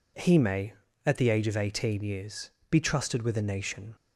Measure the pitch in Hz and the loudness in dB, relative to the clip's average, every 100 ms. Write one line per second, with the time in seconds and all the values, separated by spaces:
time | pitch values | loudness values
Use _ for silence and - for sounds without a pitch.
0 | _ - - 175 110 95 104 - _ _ | _ -2 6 6 6 0 -6 -12 _ _
1 | 156 139 123 110 110 107 104 - 117 101 | -2 2 2 2 0 0 -2 -2 -2 -2
2 | 104 98 104 - - _ _ 160 - 147 | -4 -6 -10 -14 -16 _ _ 2 2 -2
3 | - 127 117 110 104 98 98 - 101 110 | -2 -2 -2 -2 -2 -4 -6 -10 -14 -18
4 | _ | _